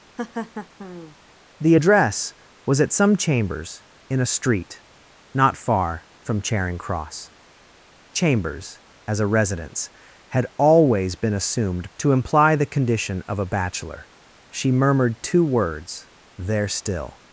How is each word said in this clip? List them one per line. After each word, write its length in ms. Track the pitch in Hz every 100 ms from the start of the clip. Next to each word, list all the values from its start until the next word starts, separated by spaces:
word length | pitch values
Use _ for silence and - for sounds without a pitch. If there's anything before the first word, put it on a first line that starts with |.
| _ - 226 233 226 - 190 _ 190 175 160 - - - - _
The 160 | 156
address 600 | 160 160 208 123 - - - - _
was 160 | - 139
at 120 | 139
some 220 | - 202
chambers 680 | 208 - 127 98 76 80 - - - _
in 100 | 131
a 60 |
street 560 | 127 - 131 104 85 - _ - - - _
not 220 | 135 135 -
far 500 | - 104 87 82 - -
from 180 | - 107
Charing 380 | - 107 90 87
Cross. 520 | - 87 76 - - - - - _ _ _ _ _
'Chambers,' 680 | - 175 117 82 73 - - _ - -
as 120 | 107
a 80 | 104
residence, 640 | 110 101 90 78 - - - - - -
had 180 | 127 117 -
always 580 | 147 165 147 104 92
been 180 | 90 113
assumed 600 | 101 - - 101 87 87 -
to 160 | 143
imply 420 | 131 - 151 156
the 120 | 151 143
condition 560 | 147 123 113 - 92 -
of 140 | 101
a 60 | 92
bachelor. 640 | 101 90 - 85 - - - - - _
She 220 | - 135
murmured 520 | 127 139 139 123 113
two 220 | - 175
words, 640 | 160 123 90 78 85 - - - _ -
'There 320 | 92 107 101
still. 540 | - - 87 65 - _